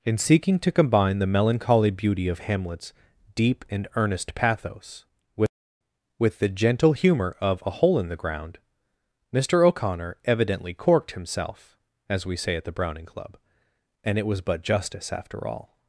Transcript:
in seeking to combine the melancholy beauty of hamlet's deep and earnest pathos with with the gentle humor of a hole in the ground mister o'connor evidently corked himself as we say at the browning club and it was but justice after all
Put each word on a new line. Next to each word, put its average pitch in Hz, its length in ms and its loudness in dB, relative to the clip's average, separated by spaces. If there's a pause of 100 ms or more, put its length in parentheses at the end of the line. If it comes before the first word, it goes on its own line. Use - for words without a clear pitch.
in 113 140 0
seeking 165 420 4
to 180 120 0
combine 101 480 4
the 98 80 2
melancholy 107 640 4
beauty 92 360 0
of 87 120 -2
hamlet's 90 520 -6 (440)
deep 117 340 2
and 101 260 -4
earnest 104 380 -2
pathos - 720 -4 (300)
with 107 160 2 (680)
with 110 220 0
the 104 100 2
gentle 117 440 2
humor 131 500 2
of 98 240 -2
a 98 40 -2
hole 165 300 2
in 87 80 -4
the 85 80 -8
ground 80 440 -8 (680)
mister 135 320 2
o'connor 90 600 0
evidently 101 480 0
corked - 400 0
himself - 680 -10 (300)
as 95 180 -2
we 92 120 -6
say 90 180 -4
at 80 80 -6
the - 80 -8
browning 80 320 -6
club - 320 -16 (680)
and 107 160 0
it 104 80 -2
was 101 140 -2
but 82 220 -4
justice - 500 -4
after - 340 -10
all - 320 -10 (100)